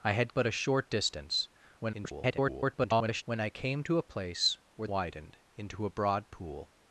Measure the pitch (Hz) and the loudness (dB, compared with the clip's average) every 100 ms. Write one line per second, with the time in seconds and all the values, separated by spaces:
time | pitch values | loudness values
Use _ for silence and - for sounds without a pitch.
0 | 107 101 120 135 117 - - 135 - 107 | 0 0 0 0 0 0 0 0 0 -2
1 | - 87 76 - - _ - - 113 107 | -2 -4 -2 -2 -2 _ -20 -6 -6 -6
2 | 101 76 127 131 135 135 135 - 117 117 | -8 0 0 2 0 2 0 2 4 6
3 | 113 110 - 113 107 - 131 139 143 165 | 6 2 -2 -2 -2 -2 -2 -2 2 0
4 | - 107 92 87 - - _ - 107 98 | 0 -6 -6 0 0 0 _ -8 -2 0
5 | 87 78 76 - _ - 101 - 104 - | -2 -6 -16 -20 _ -12 -10 -4 -4 0
6 | 101 101 104 - 82 71 - _ _ | 2 2 -2 -12 -10 -10 -12 _ _